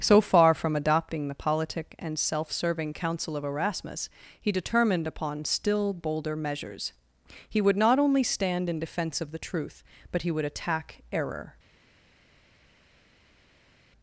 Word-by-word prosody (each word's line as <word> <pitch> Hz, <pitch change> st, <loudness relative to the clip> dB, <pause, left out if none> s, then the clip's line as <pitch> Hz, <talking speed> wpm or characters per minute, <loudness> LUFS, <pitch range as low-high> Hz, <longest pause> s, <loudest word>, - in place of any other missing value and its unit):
So 210 Hz, 0 st, +9 dB
far 170 Hz, -6 st, +7 dB
from 155 Hz, +1 st, -1 dB
adopting 155 Hz, 0 st, +1 dB
the 140 Hz, -, -6 dB
politic 160 Hz, +2 st, -2 dB
and 155 Hz, -2 st, -6 dB
self 155 Hz, +1 st, 0 dB
serving 160 Hz, -3 st, -1 dB
counsel 165 Hz, -2 st, -3 dB
of 145 Hz, -, -5 dB
Erasmus, 150 Hz, +8 st, -3 dB, 0.3 s
he 210 Hz, -, +1 dB
determined 190 Hz, -2 st, +2 dB
upon 150 Hz, -1 st, -5 dB
still 205 Hz, +2 st, +1 dB
bolder 155 Hz, -3 st, -3 dB
measures. 150 Hz, -2 st, -5 dB, 0.5 s
He 215 Hz, -, +1 dB
would 200 Hz, -1 st, +4 dB
not 230 Hz, +5 st, +6 dB
only 275 Hz, -2 st, +5 dB
stand 180 Hz, -5 st, 0 dB
in 170 Hz, -2 st, -2 dB
defense 165 Hz, -1 st, -3 dB
of 155 Hz, -3 st, -6 dB
the 160 Hz, -, -7 dB
truth, 160 Hz, -1 st, -6 dB, 0.3 s
but 175 Hz, -, -1 dB
he 175 Hz, -, 0 dB
would 155 Hz, -2 st, -1 dB
attack 160 Hz, +2 st, -4 dB
error. -, -, -4 dB
165 Hz, 140 wpm, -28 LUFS, 155-190 Hz, 0.5 s, So